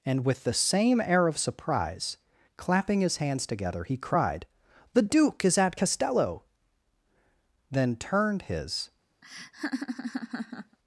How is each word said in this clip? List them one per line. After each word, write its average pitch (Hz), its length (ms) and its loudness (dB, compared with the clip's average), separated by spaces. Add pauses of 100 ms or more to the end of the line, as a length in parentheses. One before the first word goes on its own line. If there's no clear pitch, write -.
and 131 200 0
with 131 180 0
the 117 100 0
same 226 460 2
air 175 280 4
of 156 100 0
surprise, - 800 -4 (400)
clapping 196 440 2
his 180 160 2
hands 139 280 0
together, 90 380 -4
he 131 140 -4
cried: 104 500 0 (460)
"The 247 100 6
Duke 277 420 2
is 185 140 4
at 190 180 2
Castello!" 170 680 -2 (1300)
then 127 240 2
turned 202 480 -2
his - 480 -6 (2000)